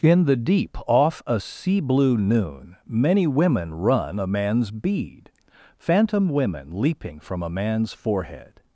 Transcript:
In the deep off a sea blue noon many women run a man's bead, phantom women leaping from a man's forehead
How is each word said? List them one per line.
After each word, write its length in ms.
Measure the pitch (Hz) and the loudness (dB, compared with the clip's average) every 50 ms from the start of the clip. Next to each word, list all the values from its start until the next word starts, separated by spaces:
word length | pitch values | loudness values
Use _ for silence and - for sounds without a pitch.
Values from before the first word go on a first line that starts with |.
In 240 | - 156 170 180 170 | 6 6 6 6 6
the 100 | 143 139 | 4 2
deep 440 | 123 113 135 196 190 104 - - - - | 2 2 0 0 0 0 -4 -8 -10 -2
off 340 | - 117 127 143 165 - - - | 2 4 4 4 2 0 -6 -4
a 120 | - 123 104 | -4 -4 -4
sea 400 | - - - - - 180 196 202 | -4 -8 -16 -6 -2 -2 -2 0
blue 380 | 156 123 131 135 139 131 123 | 0 0 2 2 4 2 2
noon 580 | 110 101 98 117 117 98 78 69 67 67 82 90 _ _ | 2 2 2 2 2 0 -2 -8 -14 -18 -20 -20 _ _
many 400 | - 120 113 127 156 190 202 185 | -4 -2 0 2 2 2 2 0
women 440 | 156 131 139 175 180 139 95 85 82 80 | 0 2 2 2 2 2 0 -2 -4 -6
run 440 | 82 90 113 131 113 78 73 87 104 | -2 0 2 2 2 0 -4 -4 -4
a 60 | 98 | -4
man's 460 | 92 98 101 101 101 110 120 120 98 | -2 -2 -2 -2 0 0 0 -2 -2
bead, 580 | 107 110 - 190 208 170 98 67 64 - - - _ _ _ _ _ - - - _ | -6 -6 -4 -4 -2 -4 -6 -8 -12 -20 -20 -20 _ _ _ _ _ -20 -20 -20 _
phantom 520 | _ - - 170 196 226 214 - 202 196 180 | _ -2 0 2 2 2 2 2 0 0 2
women 400 | 143 143 135 107 82 71 69 69 | 2 2 0 0 -2 -6 -10 -10
leaping 480 | 85 95 117 156 160 _ - 87 78 78 | -4 0 0 0 -2 _ -8 -12 -12 -12
from 240 | - - 95 87 85 | -10 -8 -6 -4 -4
a 80 | 82 | -4
man's 420 | 85 95 101 110 110 110 110 107 - | -4 -2 -2 -2 0 -2 -2 -4 -6
forehead 680 | - _ 110 104 95 - - 76 65 - - _ - _ _ _ | -6 _ -2 -2 -2 -2 -6 -12 -16 -18 -20 _ -20 _ _ _